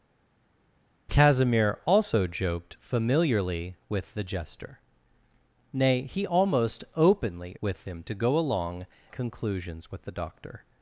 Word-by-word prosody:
Casimir 130 -7 +5
also 180 - +4
joked 85 -1 -5
familiarly 115 - 0
with 100 -3 -5
the 105 - -4
jester 90 -4 -8 0.9
nay, 130 -1 +3
he 190 +9 -4
almost 175 - +2
openly 115 - +2
with 100 -3 -5
him 85 -3 -10
to 110 - -6
go 120 +8 +1
along 90 - -2 0.2
conclusions 95 -9 -6
with - - -11
the - - -10
doctor. - - -10
110 Hz, 110 wpm, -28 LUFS, 90-135 Hz, 0.9 s, Casimir